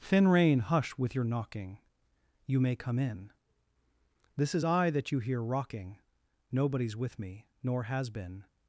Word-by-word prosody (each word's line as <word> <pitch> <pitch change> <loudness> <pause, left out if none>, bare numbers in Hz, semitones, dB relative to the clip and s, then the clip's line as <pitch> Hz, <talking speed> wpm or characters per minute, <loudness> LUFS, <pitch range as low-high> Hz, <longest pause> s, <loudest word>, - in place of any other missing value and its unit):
"Thin 195 0 +6
Rain, 170 -6 +7
hush 150 +3 0
with 125 -1 -2
your 130 - 0
knocking! 110 -4 -5 0.7
You 135 0 +1
may 130 -1 +2
come 125 0 -3
in! 105 -7 -4 1.0
This 145 0 0
is 165 -3 +1
I 175 +1 +4
that 145 -2 -2
you 140 - +1
hear 120 0 -3
rocking; 115 -6 -5 0.5
Nobody's 130 -4 0
with 120 0 -6
me, 100 +2 -11 0.2
nor 125 -1 -2
has 130 +1 -3
been!" 95 -3 -11
125 Hz, 160 wpm, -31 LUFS, 110-140 Hz, 1.0 s, Rain